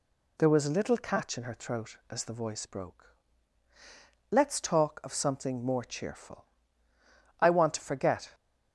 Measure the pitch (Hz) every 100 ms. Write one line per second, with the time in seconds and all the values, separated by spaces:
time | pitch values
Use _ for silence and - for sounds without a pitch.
0 | _ _ _ - 160 151 143 165 214 233
1 | - 190 - - 123 113 - 117 110 -
2 | _ 120 - 113 113 107 - 101 87 _
3 | - _ _ _ _ _ _ _ - -
4 | - _ _ 233 294 - - 165 151 -
5 | - - 143 135 135 127 123 127 117 -
6 | 80 - - - _ _ _ _ _ _
7 | _ _ _ _ 165 175 156 - - 139
8 | 165 113 - _ _ _ _